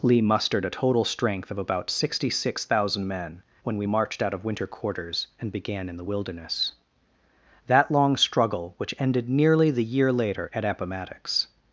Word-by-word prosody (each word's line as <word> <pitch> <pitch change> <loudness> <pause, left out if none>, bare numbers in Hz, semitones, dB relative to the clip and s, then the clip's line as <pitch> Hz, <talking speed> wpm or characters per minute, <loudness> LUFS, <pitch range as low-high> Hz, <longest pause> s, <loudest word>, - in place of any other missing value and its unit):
Lee 125 -2 +6
mustered 105 -2 +2
a - - -2
total 120 +3 +1
strength 105 -6 -2
of 100 - -7
about 95 - -2
sixty - - 0
six - - -1
thousand 100 -2 +1
men, 90 -2 -7 0.2
when 115 -4 -3
we 105 0 -3
marched 110 +1 0
out 100 -1 0
of 95 - -7
winter 110 -2 -3
quarters 85 -2 -4
and - - -6
began 95 -3 -6
in 85 - -11
the 90 - -11
Wilderness 90 -4 -3 0.9
that 130 +4 +6
long 140 -2 +4
struggle 105 -9 +2
which - - -4
ended 125 -2 0
nearly 155 +3 +5
the 120 -5 +1
year 130 +3 +2
later 115 -6 -1
at 110 -2 -3
Appomattox. 95 -2 -2
105 Hz, 175 wpm, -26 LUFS, 95-125 Hz, 0.9 s, Lee